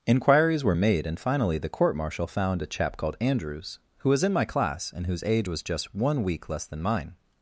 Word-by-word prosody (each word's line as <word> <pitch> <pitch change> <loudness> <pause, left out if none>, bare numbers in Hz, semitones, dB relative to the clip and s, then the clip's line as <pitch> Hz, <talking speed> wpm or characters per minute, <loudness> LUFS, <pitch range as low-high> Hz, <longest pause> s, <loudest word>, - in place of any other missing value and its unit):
Inquiries 145 +6 +5
were 100 -7 +3
made 90 -3 +2
and 80 +1 -5
finally 125 - +1
the - - -5
court - - +2
martial 80 +2 -4
found 95 -1 -2
a - - -3
chap - - -3
called 75 -1 -4
Andrews, 110 - -2 0.2
who 135 - 0
was 140 +6 +4
in 195 - +3
my 175 - +2
class - - -2
and 90 0 -6
whose 90 -2 -3
age 110 -3 +1
was 80 -3 -4
just 85 +1 -4
one 130 +5 +1
week 90 -6 -3
less - - -5
than 75 +1 -10
mine. 105 -4 -2
100 Hz, 225 wpm, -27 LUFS, 80-130 Hz, 0.2 s, Inquiries